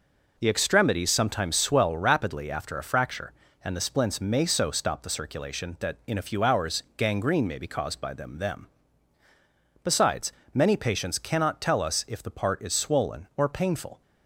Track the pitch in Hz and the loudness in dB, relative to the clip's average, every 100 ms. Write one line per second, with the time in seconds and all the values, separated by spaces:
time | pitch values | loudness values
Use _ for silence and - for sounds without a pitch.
0 | _ _ _ _ 113 107 - 196 180 85 | _ _ _ _ 0 2 4 6 6 4
1 | 87 - 110 - 90 - - 139 90 82 | 2 2 0 0 0 0 4 4 4 2
2 | 104 151 98 76 73 76 - 73 - 127 | 2 2 0 -6 -6 -6 -6 -10 0 0
3 | 127 - - _ _ _ - 87 - 139 | 0 -4 -12 _ _ _ -6 -4 -2 0
4 | 117 - 98 123 170 - 87 - 90 73 | 0 0 0 2 2 2 0 0 -4 -4
5 | - - 80 78 71 - 90 85 90 78 | -6 -8 -6 -8 -8 -8 -8 -6 -6 -6
6 | - 101 - 104 113 117 80 - _ - | -4 -4 -2 2 4 2 0 -4 _ -2
7 | 110 101 120 175 101 69 80 - 73 - | 0 2 0 0 0 -4 -8 -6 -6 -6
8 | 67 69 65 73 98 - - _ _ _ | -8 -10 -12 -6 -6 -6 -14 _ _ _
9 | _ _ _ _ _ _ _ _ 175 - | _ _ _ _ _ _ _ _ -2 4
10 | 165 65 - - _ 123 180 208 127 98 | 4 2 -8 -12 _ 2 4 4 0 -2
11 | 92 - - 160 156 - - 131 80 - | -2 -6 -2 0 0 0 0 0 0 -2
12 | - 117 - - 101 95 90 - - 147 | -4 -8 -8 -2 -2 -2 -2 -4 2 0
13 | 90 57 90 - 143 - 185 156 - - | 0 -4 -10 -2 -2 0 -2 -2 -6 -16
14 | _ _ | _ _